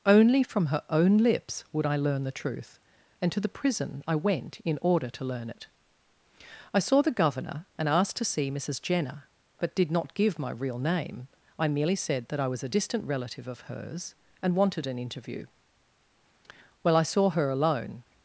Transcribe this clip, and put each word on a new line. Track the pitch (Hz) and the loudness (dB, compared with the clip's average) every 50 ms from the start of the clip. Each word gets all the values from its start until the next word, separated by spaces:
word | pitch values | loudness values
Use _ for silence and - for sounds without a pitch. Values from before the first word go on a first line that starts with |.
| _ | _
Only | 202 202 214 226 233 254 277 | 8 8 8 8 8 6 4
from | 254 - - 208 170 | 2 2 0 0 0
her | 139 156 147 - - | 2 0 -2 -2 0
own | - 156 170 190 202 214 | 2 4 6 6 6 6
lips | 226 240 208 - _ - - - - _ | 6 4 2 0 _ -8 -14 -14 -14 _
would | - 156 151 | -4 -2 0
I | 147 147 | 0 0
learn | 147 143 147 143 135 135 | 0 0 0 0 0 -4
the | 135 | -6
truth, | 131 - - 139 117 123 120 - - _ _ _ _ _ _ _ _ _ | -6 -4 -6 -6 -6 -6 -10 -14 -20 _ _ _ _ _ _ _ _ _
and | 185 175 | -2 -2
to | - 208 | -2 -2
the | 196 202 | -4 -4
prison | _ - - 277 233 - - - - 139 - | _ -2 -2 -2 -2 -2 -6 -6 -6 -10 -4
I | - 160 | -2 -2
went | 151 156 208 190 131 - 139 - - - | 0 0 0 -2 -2 -4 -10 -16 -6 -4
in | 165 151 - | -4 -4 0
order | - 180 180 165 135 117 | 2 2 2 2 0 -4
to | - - 135 | -8 -8 -6
learn | 127 127 120 117 113 | -6 -6 -6 -8 -10
it. | - - - _ _ _ _ _ _ _ _ _ _ _ _ _ _ _ - - - - - - - | -12 -14 -18 _ _ _ _ _ _ _ _ _ _ _ _ _ _ _ -20 -20 -20 -20 -16 0 0
I | 202 | 0
saw | - - 269 277 277 | 2 4 4 4 4
the | 311 | 4
governor, | 247 - 175 147 - 131 127 - - 151 - _ _ | 2 2 2 2 2 -2 -8 -8 -10 -10 -12 _ _
and | - 160 | -2 0
asked | 151 147 170 202 - - | 2 4 2 2 0 -2
to | - 226 | -6 -6
see | - - - 143 | -4 -2 -2 -2
Missus | 139 139 143 - - 135 - | -2 -4 -6 -6 -6 -8 -8
Jenner, | - - 180 180 151 127 131 147 - _ _ _ _ _ _ | -4 -2 -2 0 -2 -4 -8 -14 -18 _ _ _ _ _ _
but | _ 180 170 _ | _ -6 -4 _
did | - 180 147 | 0 0 2
not | 165 175 - - _ | 2 -2 -2 -2 _
give | - 208 220 165 - | 0 0 0 0 -2
my | 139 123 | -6 -6
real | 123 113 135 131 120 | -4 -4 -4 -4 -4
name; | 120 131 156 180 170 123 - - 117 127 - _ _ _ _ _ | -2 -2 0 0 -2 -4 -6 -10 -12 -14 -16 _ _ _ _ _
I | - 160 | -2 -2
merely | 151 147 143 147 170 196 | 0 0 0 0 0 0
said | 185 - - 147 127 117 - | -2 -2 -2 -2 -2 -2 -4
that | 151 143 | -4 -2
I | 139 | -2
was | 131 127 123 - | -2 -2 -4 -6
a | |
distant | 123 - 214 - - - 220 147 | -2 -2 -2 -2 -2 -6 -6 -4
relative | 135 143 131 123 123 - - 113 | -4 -4 -4 -4 -8 -10 -12 -10
of | 127 123 - - - | -12 -12 -12 -12 -12
hers, | - - - - - 180 - - - _ _ _ _ _ - | -12 -10 -10 -10 -10 -10 -12 -14 -18 _ _ _ _ _ -2
and | 185 175 | 0 2
wanted | 185 202 196 - 170 139 | 2 2 2 0 -4 -6
an | 135 127 123 | -6 -6 -6
interview. | 123 120 - 127 110 - 117 - - - _ _ _ _ _ _ _ _ _ _ _ _ _ _ _ _ _ _ _ - - - - _ _ _ _ | -6 -8 -10 -10 -10 -10 -10 -10 -10 -14 _ _ _ _ _ _ _ _ _ _ _ _ _ _ _ _ _ _ _ -20 -20 -20 -20 _ _ _ _
Well, | 175 160 | 4 4
I | 160 160 | 4 4
saw | - - 208 196 196 | 2 2 2 2 2
her | 151 175 147 135 | 2 0 0 0
alone." | 135 135 147 165 151 120 - - 113 120 - _ _ _ | 0 0 0 0 0 -2 -4 -8 -12 -14 -18 _ _ _